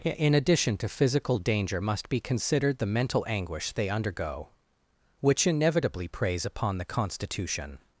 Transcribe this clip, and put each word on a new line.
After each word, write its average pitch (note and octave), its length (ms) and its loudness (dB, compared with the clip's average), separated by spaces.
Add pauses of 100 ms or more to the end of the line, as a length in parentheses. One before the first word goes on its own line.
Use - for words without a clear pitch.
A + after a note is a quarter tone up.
In D3+ 300 2
addition C#3+ 440 4
to G#2+ 120 -2
physical C3+ 480 2
danger G2 420 0
must G#2 300 -2
be B2 100 0
considered C3+ 600 0
the G#2 80 0
mental A#2 400 0
anguish F2 440 -4
they G#2+ 160 -2
undergo, F#2 640 -4 (720)
which C#3 260 2
inevitably D3+ 640 2
preys F2+ 360 -2
upon G2 360 -2
the F2+ 60 -4
constitution. - 920 -4 (240)